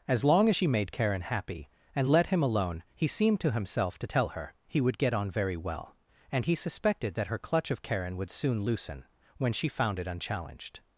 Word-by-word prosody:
As 130 -1 +2
long 175 +10 +7
as 215 - +5
she 185 -1 +3
made 105 - +1
Karen 100 -4 0
happy - - -5 0.3
and 135 -1 +1
let 165 +4 +6
him 185 -4 +2
alone, 95 -10 0
he 155 - 0
seemed 215 +4 +3
to 155 - +1
himself 95 -5 -1
to - - -5
tell - - +1
her, - - -9
he 150 - +1
would 125 0 +1
get 125 -4 +2
on 100 -2 -1
very 95 -2 -1
well; 80 - -8 0.4
and 130 0 0
he 170 0 +3
suspected 165 - 0
that - - -2
her 115 - -3
clutch 160 -2 -1
of 135 - -3
Karen 90 -1 -3
would 95 -1 -6
soon 120 -4 0
loosen 90 - -2 0.3
when 125 -3 0
she 155 - +1
found 105 -8 -1
it 90 - -5
unchallenged. 90 -1 -6
120 Hz, 220 wpm, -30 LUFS, 95-155 Hz, 0.4 s, long